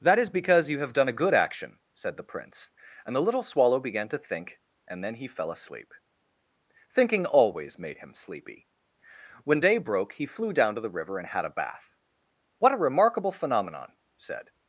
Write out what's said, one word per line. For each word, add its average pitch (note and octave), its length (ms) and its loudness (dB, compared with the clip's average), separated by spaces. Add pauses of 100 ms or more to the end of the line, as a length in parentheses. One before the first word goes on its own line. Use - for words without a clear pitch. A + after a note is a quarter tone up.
'That F#3 160 6
is A#3 100 -2
because E3+ 400 2
you C#3+ 100 -4
have C3+ 140 -6
done C3+ 140 4
a C3 160 -2
good F#3 100 4
action,' D#2+ 440 0 (160)
said F2 240 -8
the - 120 -16
Prince. - 420 -14 (340)
And A#2+ 100 -8
the C3+ 60 2
little A#3 220 0
Swallow B2+ 360 2
began G#2+ 300 -6
to D3 80 -6
think, F2 420 -10 (280)
and F2+ 160 -10
then A2 120 -8
he B2+ 120 -14
fell E2 240 -8
asleep. C#2 420 -14 (1000)
Thinking A3+ 340 2
always F#2 540 4
made D#2 200 -10
him C2+ 140 -20
sleepy. - 540 -14 (760)
When D3 180 2
day G3+ 180 4
broke G2+ 360 -2
he C#3+ 120 -6
flew A3 280 -8
down A2 220 2
to A2+ 60 -6
the A2 80 -6
river F2 280 -6
and F2 100 -8
had F2 180 -4
a D2+ 40 -6
bath. - 480 -10 (600)
'What B3+ 120 6
a G#3 140 -2
remarkable F#3+ 480 2
phenomenon,' F#2+ 640 -4 (180)
said - 360 -14 (160)